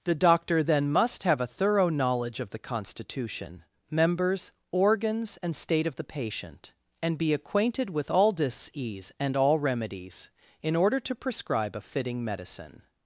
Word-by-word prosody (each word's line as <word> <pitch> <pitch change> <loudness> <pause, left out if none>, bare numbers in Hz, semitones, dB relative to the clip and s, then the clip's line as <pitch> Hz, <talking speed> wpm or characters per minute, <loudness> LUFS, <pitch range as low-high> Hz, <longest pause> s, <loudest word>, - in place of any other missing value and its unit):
The 170 -1 +1
doctor 170 -1 +5
then 145 -2 +2
must 230 +9 +2
have 160 -7 +4
a 125 - 0
thorough 195 - +3
knowledge 125 -6 0
of - - -5
the 110 - -9
constitution, 110 - -7 0.3
members, 175 +4 +2 0.2
organs, 215 +2 +2
and 170 -2 -2
state 160 +2 0
of 165 - -2
the - - -6
patient, 120 -8 -7 0.3
and 165 -1 0
be 155 -1 +2
acquainted 220 - 0
with 150 -3 -3
all 200 +4 +6
dis 150 - -3
ease 110 -9 -7
and 140 -1 0
all 140 +4 +5
remedies, 110 - -4 0.3
in 155 +1 0
order 200 +10 +4
to 255 0 -4
prescribe 220 - -3
a 105 - -6
fitting 125 +1 -4
medicine. 100 -5 -8
155 Hz, 160 wpm, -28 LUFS, 120-180 Hz, 0.3 s, all